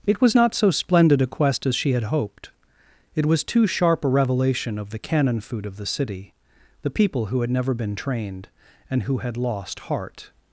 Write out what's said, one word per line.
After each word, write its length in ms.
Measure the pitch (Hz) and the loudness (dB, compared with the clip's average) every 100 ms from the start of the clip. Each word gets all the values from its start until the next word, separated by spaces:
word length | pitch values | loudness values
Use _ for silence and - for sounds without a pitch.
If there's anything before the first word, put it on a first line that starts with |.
| - | 0
It 120 | 208 | 4
was 160 | 247 | 4
not 220 | 240 233 | 6 2
so 160 | - 202 | 4 2
splendid 500 | - - 175 165 139 | 2 2 6 6 6
a 60 | 131 | 2
quest 400 | - 143 131 135 | 2 0 2 -2
as 80 | |
she 160 | 123 147 | -2 -2
had 140 | 123 | -2
hoped; 460 | 107 147 104 _ - _ _ _ _ _ _ | -2 -2 -4 _ -20 _ _ _ _ _ _
it 100 | - | -2
was 180 | 151 156 | 2 0
too 240 | - 240 220 | 2 0 0
sharp 380 | - 175 165 | 2 2 2
a 20 | 139 | 2
revelation 720 | 135 131 127 131 127 120 107 | 2 2 2 0 0 -4 -6
of 120 | 101 | -6
the 80 | 110 | -10
cannon 420 | - 160 135 117 | -2 0 2 0
food 240 | - 113 | -4 -8
of 100 | 104 | -8
the 100 | 98 | -8
city, 500 | 101 - 120 95 95 _ _ _ _ _ | -8 -4 -4 -6 -12 _ _ _ _ _
the 60 | 143 | -6
people 360 | - 202 139 | 0 0 0
who 160 | 104 127 | -2 -2
had 100 | 120 | 0
never 220 | 127 127 | -2 -2
been 240 | 120 107 101 | -2 -4 -4
trained, 500 | - 120 104 95 98 _ _ _ _ | -4 -4 -6 -10 -14 _ _ _ _
and 140 | 131 | -4
who 140 | 104 127 | -2 -4
had 180 | 123 | -4
lost 460 | 117 123 101 95 - | -4 -4 -4 -8 -14
heart. 500 | - 135 95 - - _ _ | -6 -6 -6 -14 -20 _ _